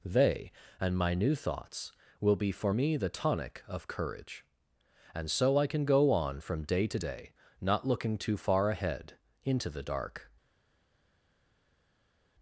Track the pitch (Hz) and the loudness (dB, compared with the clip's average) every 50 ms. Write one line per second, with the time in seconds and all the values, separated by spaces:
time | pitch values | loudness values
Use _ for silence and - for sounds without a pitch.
0 | _ 92 90 123 139 107 78 - - - _ - - - - - 95 92 92 92 | _ 2 4 6 6 6 4 0 -6 -14 _ -20 -20 -20 -6 -2 -2 0 2 2
1 | 90 87 87 87 101 131 156 - - - 71 - - - - - - - - _ | 2 2 2 2 2 2 0 0 -2 -4 -4 -4 -8 -12 -12 -12 -12 -14 -16 _
2 | - - _ _ 104 104 104 92 104 98 92 - - 101 98 117 135 156 160 131 | -20 -20 _ _ 2 2 2 2 0 -4 -2 -2 -2 0 0 2 0 0 0 -2
3 | 98 87 - - - 156 131 85 67 62 _ - - - 92 90 - - - - | -2 -4 -4 -2 -2 0 0 0 -4 -8 _ -18 -12 -10 -10 -8 -8 -8 -6 -6
4 | 85 67 53 50 - - - - _ _ _ _ _ _ _ _ _ _ _ _ | -6 -6 -6 -10 -14 -16 -16 -18 _ _ _ _ _ _ _ _ _ _ _ _
5 | _ - - 82 80 76 - - 127 135 139 143 147 143 - 151 143 139 135 139 | _ -12 -10 -8 -6 -4 -2 2 2 4 4 4 2 2 0 -2 2 4 4 6
6 | 147 143 117 87 78 67 69 73 - - 85 80 78 - 90 92 104 107 - 107 | 6 6 4 4 2 0 -4 -6 -4 -4 -4 -4 0 0 2 2 2 0 0 -2
7 | 78 71 64 58 - - _ _ _ - _ _ 90 92 101 202 - 135 123 - | -4 -4 -6 -8 -14 -18 _ _ _ -20 _ _ 0 0 0 2 2 0 -2 0
8 | - 113 110 101 - - 107 98 - - 95 95 101 104 107 - 101 87 71 - | 0 -2 -2 -2 0 -2 -2 0 2 2 4 4 4 2 0 0 -2 -2 -2 -4
9 | - - - _ _ _ _ _ _ 135 131 123 - 85 73 71 69 - 71 67 | -8 -16 -20 _ _ _ _ _ _ -2 0 0 -2 -4 -6 -6 -6 -4 -4 -4
10 | 55 - - - - - _ _ _ _ _ _ _ _ _ _ _ _ _ _ | -6 -8 -10 -16 -18 -18 _ _ _ _ _ _ _ _ _ _ _ _ _ _
11 | _ _ _ _ _ _ _ _ _ _ _ _ _ _ _ _ _ _ _ _ | _ _ _ _ _ _ _ _ _ _ _ _ _ _ _ _ _ _ _ _
12 | _ _ _ _ _ _ _ _ | _ _ _ _ _ _ _ _